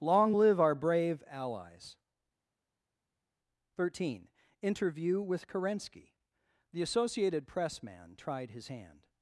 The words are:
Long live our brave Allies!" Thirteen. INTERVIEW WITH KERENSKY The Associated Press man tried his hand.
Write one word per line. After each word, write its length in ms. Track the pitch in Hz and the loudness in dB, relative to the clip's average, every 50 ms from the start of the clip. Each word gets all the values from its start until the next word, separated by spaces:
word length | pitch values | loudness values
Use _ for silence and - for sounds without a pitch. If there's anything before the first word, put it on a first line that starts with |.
| 147 | 2
Long 300 | 156 180 202 214 220 | 6 6 6 6 6
live 260 | 208 208 214 214 202 175 | 6 6 6 6 6 6
our 120 | 165 156 147 | 6 4 4
brave 480 | 139 147 165 170 170 170 170 165 139 - | 2 2 2 2 4 2 2 -2 -4 -8
Allies!" 720 | - 143 135 131 127 113 98 87 87 85 85 - - - _ _ _ _ _ _ _ _ _ _ _ _ _ _ _ _ _ _ _ _ _ _ _ _ _ _ _ _ _ _ _ _ _ _ _ _ | -14 -10 -8 -6 -6 -6 -8 -10 -14 -18 -20 -20 -20 -20 _ _ _ _ _ _ _ _ _ _ _ _ _ _ _ _ _ _ _ _ _ _ _ _ _ _ _ _ _ _ _ _ _ _ _ _
Thirteen. 540 | - 180 175 - - 185 151 120 92 - _ _ _ _ _ _ _ | -4 -4 -4 -2 -4 -4 -4 -4 -8 -12 _ _ _ _ _ _ _
INTERVIEW 640 | - 196 202 - 202 180 151 156 165 175 185 196 202 | -4 -4 -2 0 -2 -4 -2 -2 -2 -2 -2 -2 -2
WITH 240 | 185 180 170 - | -4 -6 -6 -6
KERENSKY 640 | - - 190 185 196 208 202 - - _ - - _ _ _ _ _ _ _ _ _ _ _ _ _ | -8 -6 -4 -2 -2 -4 -4 -8 -12 _ -20 -20 _ _ _ _ _ _ _ _ _ _ _ _ _
The 120 | - 170 170 | -6 -6 -4
Associated 640 | - - 233 240 240 - 233 202 190 165 151 135 | 0 0 0 0 0 0 0 0 0 0 -2 -4
Press 340 | - - 185 175 151 - - | -4 -4 -4 -4 -4 -6 -10
man 340 | - 107 92 87 87 82 90 | -14 -16 -16 -18 -20 -20 -20
tried 360 | - - 170 139 131 127 117 | -12 -10 -8 -8 -8 -8 -10
his 160 | 104 120 107 | -12 -16 -14
hand. 420 | - 135 120 98 82 73 73 _ _ _ _ | -12 -14 -14 -14 -18 -20 -20 _ _ _ _